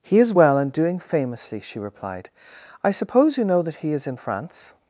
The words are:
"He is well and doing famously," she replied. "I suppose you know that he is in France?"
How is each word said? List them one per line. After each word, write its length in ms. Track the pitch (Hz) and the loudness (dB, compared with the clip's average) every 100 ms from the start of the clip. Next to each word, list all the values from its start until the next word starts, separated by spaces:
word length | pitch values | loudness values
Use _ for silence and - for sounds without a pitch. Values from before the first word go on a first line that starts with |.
"He 180 | _ 208 | _ 4
is 140 | 240 | 4
well 260 | 185 156 139 | 6 6 4
and 160 | 139 | 0
doing 260 | 151 165 180 | -2 -2 -4
famously," 600 | - 160 127 120 - 107 | -4 -2 -2 -8 -10 -12
she 180 | - 110 | -10 -10
replied. 500 | 101 _ 98 92 - _ - - - - | -10 _ -10 -10 -14 _ -20 -20 -20 -4
"I 80 | 202 | -2
suppose 460 | 196 226 247 311 269 | -2 0 2 2 2
you 80 | |
know 160 | 202 180 | 0 0
that 140 | 165 151 | 0 -6
he 160 | 156 | -4
is 140 | 147 143 | -4 -6
in 100 | |
France?" 600 | 123 - 101 160 - - _ | -8 -6 -6 -8 -16 -20 _